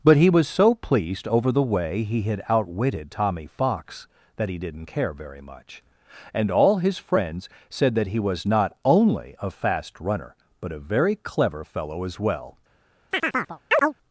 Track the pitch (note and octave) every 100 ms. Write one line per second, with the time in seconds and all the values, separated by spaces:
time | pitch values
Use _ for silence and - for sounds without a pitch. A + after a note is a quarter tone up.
0 | D3+ D3 F3+ E3+ D#3 - G#3+ A#3+ - B2
1 | E2 F#2+ A2+ A#2 B2 B2+ C3 G2 E2 F#2+
2 | A2 A2+ G#2 G2+ - A2+ F2 F2 C3 G2
3 | D2+ - G#2 E2+ D2+ - C3 F2+ - -
4 | - _ _ - G#2+ F2+ F2 D#2 E2 D3
5 | A2 C#2+ D2 C#2 C#2 C2+ - - _ _
6 | _ - - - A2 F#2+ D3+ G3+ F3+ F#3+
7 | - - E2+ E2 - - _ - C3+ A2+
8 | G2+ A2 G2+ F2+ G2+ A2 F#2+ - - F3
9 | A3+ F#2+ B1 - G2 - G#2+ E2 - -
10 | F2 G2+ B1 _ _ _ F2 D#2 D2 G#2+
11 | F3+ G#3 - - A#2 D2 - F2+ D2+ D#2+
12 | F#2 F2 G#2 D#2+ B1+ _ _ _ _ _
13 | _ C4+ D4+ B3 - D#3+ _ D5+ D4+ C4+
14 | _